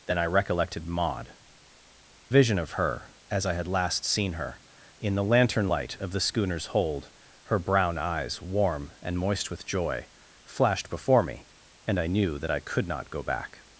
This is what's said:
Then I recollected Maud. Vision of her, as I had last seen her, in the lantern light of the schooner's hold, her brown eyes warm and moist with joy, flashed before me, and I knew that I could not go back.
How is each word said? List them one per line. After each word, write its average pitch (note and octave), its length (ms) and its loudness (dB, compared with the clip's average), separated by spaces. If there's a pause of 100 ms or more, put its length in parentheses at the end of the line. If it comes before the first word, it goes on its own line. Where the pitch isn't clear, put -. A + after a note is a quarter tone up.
Then F2+ 120 0
I E2+ 80 2
recollected E2+ 600 0
Maud. E2+ 420 -2 (1000)
Vision A#2 300 6
of D#2 140 -2
her, D2 420 -2 (160)
as F#2+ 160 -2
I F2+ 80 0
had F2 140 -2
last F2+ 380 0
seen G2 280 0
her, C#2 260 -8 (400)
in G2 160 0
the G2+ 80 2
lantern A2+ 440 4
light D2+ 360 -2
of F#2 120 -6
the G2 80 -2
schooner's F#2 460 -2
hold, D#2 440 -2 (340)
her G#2+ 140 0
brown F2+ 400 2
eyes D#2+ 440 -4
warm F2 580 0
and F2+ 180 -4
moist G2+ 320 -2
with - 160 -10
joy, D#2 400 -2 (380)
flashed - 460 0
before A#2 320 4
me, B1 240 -6 (400)
and G2 120 2
I E2+ 80 0
knew F2+ 320 2
that D#2+ 120 -4
I D2 100 0
could - 260 -2
not D2 240 -6
go D2 120 -6
back. C2+ 400 -6 (160)